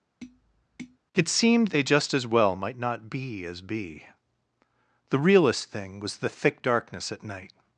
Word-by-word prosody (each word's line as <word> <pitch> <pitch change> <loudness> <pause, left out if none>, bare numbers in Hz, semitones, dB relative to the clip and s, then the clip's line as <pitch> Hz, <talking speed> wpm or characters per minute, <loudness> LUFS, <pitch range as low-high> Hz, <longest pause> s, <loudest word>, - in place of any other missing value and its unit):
It 175 -3 +2
seemed 230 +3 +4
they 150 -5 +2
just 145 +2 +2
as 130 -4 0
well 110 -5 +3
might 100 +6 -8
not 120 -3 -5
be 125 -9 -8
as 85 +1 -11
be. 95 -7 -9 1.0
The 135 - +2
realest 190 +4 +4
thing 100 -3 -11
was 100 -1 -8
the - - -3
thick - - -1
darkness - - -2
at - - -11
night. - - -13
120 Hz, 155 wpm, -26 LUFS, 100-145 Hz, 1.0 s, seemed